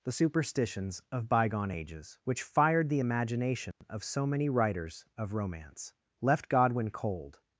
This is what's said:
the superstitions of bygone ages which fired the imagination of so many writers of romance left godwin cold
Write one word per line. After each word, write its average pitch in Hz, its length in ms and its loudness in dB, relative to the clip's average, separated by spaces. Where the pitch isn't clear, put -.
the 131 80 -4
superstitions 123 1000 0
of 117 160 -4
bygone 107 440 2
ages 80 540 -8
which 127 200 -2
fired 160 460 4
the 147 100 2
imagination 120 920 -2
of 104 160 -8
so 139 220 -2
many 143 240 0
writers 101 560 0
of 104 160 -6
romance 85 640 -6
left 135 300 2
godwin 123 400 4
cold 85 500 -6